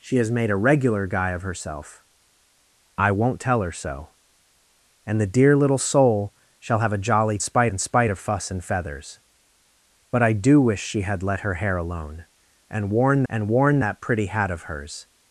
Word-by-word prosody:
"She 130 - -2
has 115 -2 +1
made 115 -1 -1
a 100 - +1
regular 125 -2 +2
guy 95 0 -2
of 90 0 -7
herself; 80 -5 -10 0.9
I 100 +2 +3
won't 115 +5 0
tell 125 -2 0
her 90 -4 -5
so, - - -10 1.0
and 110 +1 -2
the 105 - 0
dear 135 +8 +5
little 140 -1 +3
soul 120 -7 +2 0.2
shall 115 - -2
have 115 -1 0
a 105 - -2
jolly 105 +1 +1
spite 120 +4 +1
in 100 -4 -3
spite 115 +4 +1
of 100 -3 -5
fuss 100 0 -5
and 95 -1 -8
feathers. 85 -8 -7 0.9
But 125 - +1
I 115 -1 +4
do 140 +8 +5
wish 110 -7 +1
she 110 - -4
had 95 -1 -5
let 100 -1 -2
her 95 -3 -4
hair 95 -2 -2
alone 85 -1 -9 0.4
and 105 -2 -5
worn 135 +4 +3
and 110 -2 -4
worn 140 +4 +4
that - - -2
pretty 110 -5 -2
hat 100 -2 -2
of 85 -1 -9
hers." 70 0 -12
105 Hz, 190 wpm, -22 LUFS, 95-120 Hz, 1.0 s, dear